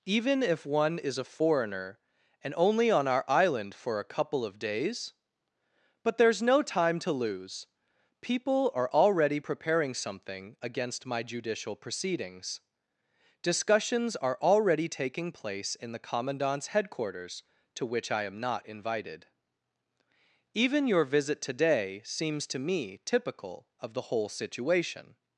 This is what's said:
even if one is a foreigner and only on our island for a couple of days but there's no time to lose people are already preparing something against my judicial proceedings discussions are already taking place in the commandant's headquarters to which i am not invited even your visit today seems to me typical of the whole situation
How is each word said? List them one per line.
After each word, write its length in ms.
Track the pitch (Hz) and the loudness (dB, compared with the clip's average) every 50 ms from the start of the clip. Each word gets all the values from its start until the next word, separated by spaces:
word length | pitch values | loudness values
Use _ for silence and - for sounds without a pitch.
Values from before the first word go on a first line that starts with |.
| _ | _
even 360 | 190 202 233 220 269 277 269 | 0 0 2 2 2 2 2
if 240 | 254 185 165 151 - | 2 2 0 0 0
one 320 | 143 143 151 151 156 170 | 0 2 2 2 2 0
is 220 | 170 - 143 123 131 | -2 -4 -4 -4 -4
a 40 | 123 | -6
foreigner 760 | - - - 156 160 156 135 117 104 98 95 92 95 104 _ _ _ _ _ _ _ _ _ - | -8 -2 0 2 4 4 2 2 -2 -4 -6 -8 -10 -12 _ _ _ _ _ _ _ _ _ -10
and 120 | 135 143 | -6 0
only 320 | 170 170 202 220 226 233 233 | 4 4 4 4 4 4 4
on 180 | 202 151 139 | 4 4 4
our 160 | 135 127 127 - | 4 2 2 2
island 480 | - 135 160 185 180 143 113 104 101 98 | 2 4 4 4 4 2 -2 -4 -8 -12
for 240 | - - 127 113 104 | -8 -6 -4 -4 -4
a 60 | 101 | -4
couple 380 | _ - - - - - 135 117 | _ -2 -2 -2 0 0 -2 -2
of 140 | 104 95 | -4 -6
days 560 | 107 113 107 104 110 143 202 240 - - - _ _ _ _ _ _ _ _ _ _ _ _ _ _ _ _ _ _ _ | -6 -4 -2 -2 0 -2 -2 -4 -6 -10 -12 _ _ _ _ _ _ _ _ _ _ _ _ _ _ _ _ _ _ _
but 140 | 226 220 | -2 4
there's 240 | - 233 226 220 185 | 6 6 6 6 4
no 220 | 226 240 262 294 294 | 4 4 6 4 4
time 340 | - - 190 170 170 170 170 | 2 0 2 2 2 2 0
to 120 | - 185 | -2 -2
lose 560 | 151 127 120 110 98 92 92 95 - - - _ _ _ _ _ _ _ _ _ _ _ | 0 0 0 -2 -2 -4 -8 -12 -14 -14 -14 _ _ _ _ _ _ _ _ _ _ _
people 520 | - - 247 247 _ 277 269 269 269 247 - | -4 -2 -2 -2 _ 0 2 2 2 2 2
are 160 | 127 123 - | 0 -2 2
already 480 | - 147 175 208 202 170 151 143 147 | 4 6 6 6 6 4 4 2 2
preparing 560 | 147 147 - 147 - - 160 160 165 151 135 120 | -2 -2 -4 -6 -4 -2 0 0 2 0 0 -4
something 600 | - - 110 98 95 _ - 95 95 95 101 127 _ | -6 -6 -8 -8 -8 _ -10 -10 -10 -10 -14 -14 _
against 440 | - 123 117 135 123 123 120 - - | -10 -6 -4 -4 -4 -4 -6 -10 -6
my 160 | 131 123 117 | -4 -4 -4
judicial 540 | 117 117 117 120 113 113 107 - - 117 104 | -4 -4 -8 -6 -4 -4 -6 -4 -6 -8 -8
proceedings 880 | _ - 120 - - - 190 180 135 104 90 92 92 - - - - _ _ _ _ _ _ _ _ _ _ _ _ _ _ _ _ - | _ -8 -10 -8 -4 -4 -4 -2 -4 -6 -10 -10 -12 -10 -10 -12 -12 _ _ _ _ _ _ _ _ _ _ _ _ _ _ _ _ -2
discussions 720 | 175 170 - - - 208 214 - - 247 240 240 233 - | -2 -2 0 4 4 4 4 4 0 -2 0 -2 -2 -4
are 200 | - - 127 131 - | -2 -2 -2 -2 2
already 460 | 151 165 196 214 220 190 160 151 170 | 4 6 6 6 6 4 2 2 0
taking 460 | 165 - - 139 127 - - 170 175 - | -4 -4 -4 -6 -4 -4 -6 -8 -8 -8
place 420 | - - 107 98 98 98 - - | -8 -8 -8 -6 -6 -6 -8 -8
in 160 | - 123 117 | -8 -10 -10
the 80 | 117 113 | -10 -12
commandant's 680 | - - - 120 123 139 139 135 139 139 139 143 - | -8 -4 -4 -2 -2 -4 -4 -2 -2 -2 -2 -4 -6
headquarters 760 | - - 208 208 196 - - 117 98 90 90 90 90 - - _ _ _ _ _ _ _ | -2 -2 -2 -2 -2 -6 -6 -6 -6 -6 -10 -12 -12 -14 -16 _ _ _ _ _ _ _
to 100 | - 143 | -8 -6
which 240 | 113 120 117 - - | -2 -2 -4 -2 -2
i 140 | 123 107 104 | -2 -2 -2
am 160 | 98 95 104 | -4 -6 -6
not 260 | 120 127 117 104 - | -4 -4 -4 -4 -6
invited 640 | - 107 107 98 113 113 110 95 95 80 80 - _ _ _ _ _ _ _ _ _ _ _ _ _ _ _ _ _ _ _ _ _ _ _ _ _ _ | -10 -16 -8 -6 -4 -4 -4 -6 -8 -14 -14 -18 _ _ _ _ _ _ _ _ _ _ _ _ _ _ _ _ _ _ _ _ _ _ _ _ _ _
even 340 | 208 240 262 269 294 277 | 0 2 2 2 2 2
your 180 | 254 196 170 151 | 4 4 4 4
visit 360 | 127 135 147 139 135 147 - | 4 2 2 2 0 -4 -4
today 600 | - - 127 127 156 165 151 117 98 95 95 101 - | -4 -8 0 2 4 4 4 4 2 -2 -6 -10 -10
seems 420 | - - - 160 156 151 147 - | -10 -6 -4 -4 -2 -2 -4 -6
to 120 | - - 131 | -6 -6 -6
me 420 | 131 165 190 170 120 95 95 - _ | -2 -2 -2 -2 -2 -6 -10 -12 _
typical 640 | - - 247 - - - - - 92 - - _ _ _ _ | -2 -2 0 -2 -2 -10 -8 -12 -12 -12 -12 _ _ _ _
of 120 | - 117 110 | -12 -8 -6
the 140 | 127 - | -8 -4
whole 220 | - 135 113 104 101 | -2 0 0 0 -2
situation 840 | - - 113 101 - - 120 151 180 180 170 - - - - - - _ _ _ _ | -4 -8 -8 -8 -6 -6 0 2 2 2 0 -2 -8 -12 -16 -20 -20 _ _ _ _